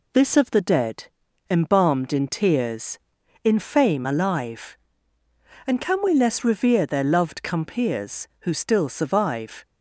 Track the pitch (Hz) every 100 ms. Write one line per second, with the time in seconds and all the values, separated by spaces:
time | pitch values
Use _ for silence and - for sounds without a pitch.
0 | _ 262 277 294 254 214 180 160 117 -
1 | - _ _ _ _ 175 160 196 175 135
2 | 127 143 139 - 202 147 120 113 - -
3 | _ _ _ _ 226 214 - 294 254 143
4 | 127 143 190 170 120 113 - - _ _
5 | _ _ _ _ _ - - 254 - 381
6 | 403 302 240 - 233 208 240 233 147 139
7 | 139 170 170 - - 170 160 - 233 117
8 | 101 - - _ - 156 - 220 143 -
9 | 147 196 190 117 113 - - _